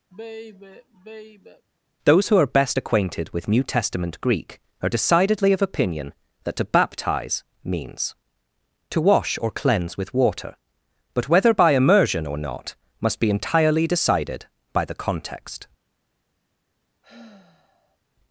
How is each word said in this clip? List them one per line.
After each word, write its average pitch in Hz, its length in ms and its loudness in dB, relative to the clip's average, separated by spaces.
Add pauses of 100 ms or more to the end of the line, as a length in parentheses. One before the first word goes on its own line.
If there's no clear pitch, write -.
(2000)
Those 170 240 4
who 208 80 4
are 151 100 4
best 135 320 0
acquainted 95 560 -2
with 87 160 -4
New 117 140 2
Testament 90 580 -4
Greek - 400 -2 (200)
are 95 80 0
decidedly 190 640 2
of 190 100 2
opinion 85 520 -2 (320)
that 87 120 -4
to 104 80 -2
baptize 76 760 -2 (220)
means" 82 500 -6 (760)
to 160 120 -2
wash 160 400 2
or 113 100 -2
cleanse 95 460 0
with 98 180 -6
water," 123 400 0 (580)
but 120 140 -2
whether 190 260 4
by 170 200 4
immersion 135 520 4
or 73 120 -4
not 71 380 -8 (260)
must 110 180 -2
be 110 100 2
entirely 156 560 2
decided 87 600 -2 (260)
by 85 140 0
the 82 100 -8
context. - 720 -8 (2750)